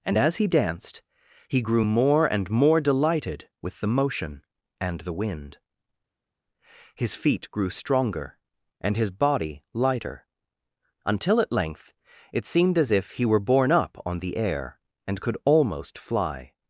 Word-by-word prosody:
And 100 - +1
as 155 +8 +4
he 215 -1 +2
danced, 125 - 0 0.5
he 130 - +1
grew 115 0 +2
more 130 +9 +4
and 100 - -1
more 145 +8 +5
delighted 150 +2 0
with - - -9
the 105 - -2
motion 115 - -1 0.4
and 90 -2 -4
the 90 - -7
wind; 80 -7 -6 1.4
his - - 0
feet - - -1
grew 100 -3 -2
stronger, 130 - -1 0.4
and 105 +2 -1
his 110 -3 0
body 90 - -1
lighter, 125 -1 -2 0.8
until 175 - +2
at - - -2
length 80 -3 -3 0.4
it - - -2
seemed 175 0 +3
as 140 -8 +3
if 100 -2 +1
he 125 - -1
were 110 -2 +4
borne 130 +6 +3
up 175 - +2
on 90 0 -4
the 90 0 -6
air, 75 - -3 0.3
and 95 0 -4
could 115 - -3
almost 145 -6 +2
fly. 65 0 -4
115 Hz, 150 wpm, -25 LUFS, 95-140 Hz, 1.4 s, more